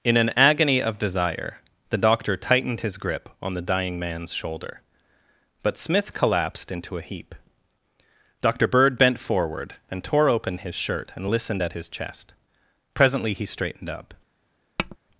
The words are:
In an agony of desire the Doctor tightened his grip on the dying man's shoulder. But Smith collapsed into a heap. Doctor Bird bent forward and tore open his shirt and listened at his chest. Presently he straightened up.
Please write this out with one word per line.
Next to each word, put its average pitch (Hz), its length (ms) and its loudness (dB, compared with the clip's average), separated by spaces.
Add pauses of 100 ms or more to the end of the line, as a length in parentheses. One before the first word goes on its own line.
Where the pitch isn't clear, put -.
In 117 140 4
an 113 180 4
agony 143 460 4
of 107 160 -2
desire 90 600 -2 (340)
the 104 60 0
Doctor 110 380 2
tightened 127 460 0
his 101 180 -4
grip 82 320 -6 (140)
on 92 120 -4
the 87 60 -4
dying 92 380 -2
man's 85 320 -6
shoulder. - 500 -8 (800)
But 104 160 0
Smith - 360 0
collapsed 90 580 0
into 87 280 -6
a 80 80 -10
heap. - 280 -12 (1080)
Doctor 117 240 2
Bird 127 300 4
bent 127 220 6
forward 80 560 -2 (140)
and 92 140 -6
tore 151 260 4
open 107 300 0
his 87 160 -8
shirt - 400 -4
and 95 160 -4
listened 107 340 0
at 87 120 -2
his 85 140 -6
chest. - 460 -10 (600)
Presently 127 380 4
he 101 140 -4
straightened - 420 -4
up. - 280 -10 (1040)